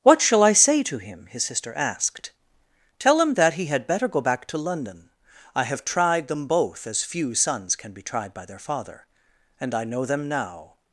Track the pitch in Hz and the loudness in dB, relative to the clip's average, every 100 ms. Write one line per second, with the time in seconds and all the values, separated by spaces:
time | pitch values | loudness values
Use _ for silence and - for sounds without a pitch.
0 | 254 311 - 220 208 202 - 302 - 127 | 8 6 6 6 6 6 4 4 0 -6
1 | 95 87 90 123 - 127 117 131 139 98 | -10 -16 -14 -8 -6 -6 -6 -4 -4 -2
2 | - - - _ _ _ _ _ _ _ | -6 -6 -18 _ _ _ _ _ _ _
3 | 262 311 320 240 165 156 160 139 117 190 | 4 4 2 4 4 2 -2 -2 0 -2
4 | 247 160 127 123 - 156 160 170 113 85 | 0 0 0 -2 -4 -6 -4 -6 -8 -12
5 | - _ _ - - 135 120 139 - 180 | -20 _ _ -20 -6 -4 -2 -4 -4 0
6 | 175 170 143 151 143 170 113 - 117 107 | 2 0 -2 -6 0 2 2 -4 -8 -8
7 | - 175 143 113 - 127 92 - 110 98 | -6 -4 -4 0 -2 -2 -6 -8 -8 -14
8 | - 120 101 98 92 98 - 143 107 - | -6 -6 -6 -12 -16 -14 -8 -8 -8 -16
9 | _ _ _ _ _ _ 131 117 113 123 | _ _ _ _ _ _ -4 -4 -4 -4
10 | 127 143 147 143 98 85 78 _ _ | -2 -4 -2 -4 -6 -10 -20 _ _